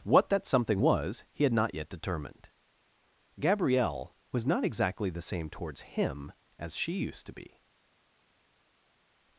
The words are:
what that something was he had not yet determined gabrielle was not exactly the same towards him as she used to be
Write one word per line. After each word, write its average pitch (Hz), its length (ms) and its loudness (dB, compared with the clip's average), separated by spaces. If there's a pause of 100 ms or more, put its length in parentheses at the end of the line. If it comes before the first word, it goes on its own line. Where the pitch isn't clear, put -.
what 135 260 4
that 196 180 0
something 113 360 2
was 110 520 2
he 147 120 0
had 123 100 2
not 113 220 2
yet 78 160 -6
determined 78 600 -6 (880)
gabrielle 127 760 2 (160)
was 117 140 0
not 214 180 2
exactly 104 460 0
the 82 120 -6
same 82 280 -4
towards - 460 -10
him 71 360 -2 (260)
as 82 180 -8
she - 180 -4
used 135 320 -6
to - 60 -12
be - 300 -18 (1800)